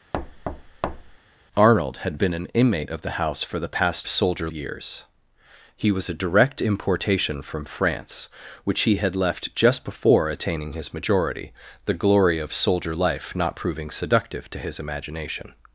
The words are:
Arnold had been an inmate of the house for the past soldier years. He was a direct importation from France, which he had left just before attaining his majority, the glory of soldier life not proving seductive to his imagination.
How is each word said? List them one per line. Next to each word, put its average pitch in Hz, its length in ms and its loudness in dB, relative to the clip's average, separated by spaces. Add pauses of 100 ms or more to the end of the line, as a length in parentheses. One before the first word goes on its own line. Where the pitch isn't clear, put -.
(1600)
Arnold 104 420 6
had 87 180 -6
been 90 180 2
an 85 200 -4
inmate 98 360 2
of 80 120 -6
the - 160 -6
house 78 240 -2
for - 160 -4
the 82 100 -4
past - 380 0
soldier 87 460 0
years. - 520 -10 (720)
He 107 160 2
was 95 200 0
a 87 40 -4
direct 92 460 2
importation 92 800 0
from 76 220 -8
France, - 640 -4 (360)
which 95 180 0
he 107 140 4
had 95 200 0
left 92 380 -2
just 120 300 2
before 104 440 4
attaining 76 460 -4
his 80 200 -8
majority, 85 580 -2 (340)
the 101 80 0
glory 95 440 4
of 78 140 -6
soldier 85 420 0
life 80 400 -2
not 85 220 0
proving 78 340 -4
seductive - 600 -2
to - 80 -10
his 78 200 -6
imagination. 76 760 -8 (180)